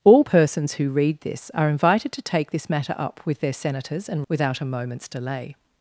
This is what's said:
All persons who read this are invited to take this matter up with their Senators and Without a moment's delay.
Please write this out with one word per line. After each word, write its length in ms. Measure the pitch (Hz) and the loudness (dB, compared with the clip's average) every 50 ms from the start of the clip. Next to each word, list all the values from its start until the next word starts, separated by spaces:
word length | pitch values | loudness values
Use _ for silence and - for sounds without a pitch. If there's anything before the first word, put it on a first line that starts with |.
| _ | _
All 200 | 202 226 285 | 10 10 10
persons 540 | 294 - - 175 156 147 - 165 147 147 - | 8 6 4 4 4 4 0 -4 -4 -4 -2
who 160 | - 143 139 | -2 -4 0
read 320 | 135 147 143 151 156 - | 0 0 0 0 0 -4
this 280 | - - - - - - - | -8 -10 -10 -10 -14 -8 -2
are 140 | 165 156 151 | 0 0 0
invited 440 | 147 139 - 170 190 226 - 277 | 2 2 4 4 4 2 -2 -6
to 100 | - - | -12 -10
take 300 | - - - 160 151 - | -8 -4 -2 -2 -2 -2
this 160 | - 156 - - | -6 -8 -4 -4
matter 260 | 165 147 139 - - | -4 -4 -4 -6 -6
up 240 | - 143 - - - - | -6 -6 -8 -8 -8 -6
with 160 | 170 147 _ | -6 -4 _
their 120 | - 139 | -2 -4
Senators 560 | 131 - - 151 135 135 - - 147 175 202 - | -4 -4 -6 -6 -6 -6 -8 -8 -8 -8 -8 -6
and 160 | - 151 139 | -6 -6 -4
Without 320 | _ 165 143 151 135 131 - | _ -2 0 0 -2 -2 -4
a 60 | 147 | -6
moment's 420 | 131 131 123 120 123 120 123 - | -6 -6 -6 -6 -8 -8 -10 -12
delay. 480 | - - 131 123 131 135 127 123 135 143 _ _ _ _ _ | -12 -10 -10 -8 -8 -8 -8 -10 -14 -16 _ _ _ _ _